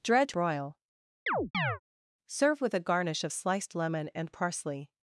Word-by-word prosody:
Dredge 260 +4 +5
broil. 155 -4 -1 1.5
Serve 290 0 +3
with 240 -5 +1
a - - +3
garnish 175 -2 +1
of 160 -3 -2
sliced 190 +3 -1
lemon 160 -2 -1
and 165 -1 -5
parsley. 145 -5 -3
170 Hz, 130 wpm, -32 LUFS, 155-195 Hz, 1.5 s, Dredge